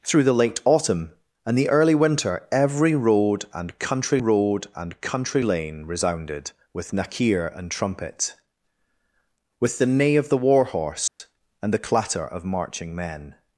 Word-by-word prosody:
Through 155 -4 +4
the 135 -1 +4
late 115 -2 +2
autumn 90 - +2 0.3
and 115 +2 0
the 135 - +2
early 155 +2 +6
winter 155 0 +1
every 140 +4 +3
road 105 -5 +2
and 85 0 -9
country 135 +1 0
road 105 -4 +1
and 85 -1 -11
country 135 +1 -1
lane 80 -7 -3
resounded 80 -4 -4 0.2
with - - -9
nakir 100 -9 0
and 90 -2 -11
trumpet, 100 +1 -4 1.2
with 120 0 0
the 130 - +3
neigh 140 +3 +4
of 150 0 +2
the 140 - +4
war 130 0 +5
horse 80 - -4 0.4
and - - -2
the - - +2
clatter - - -1
of 90 -1 -11
marching 90 -2 -6
men. 80 -5 -9
110 Hz, 150 wpm, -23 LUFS, 85-135 Hz, 1.2 s, early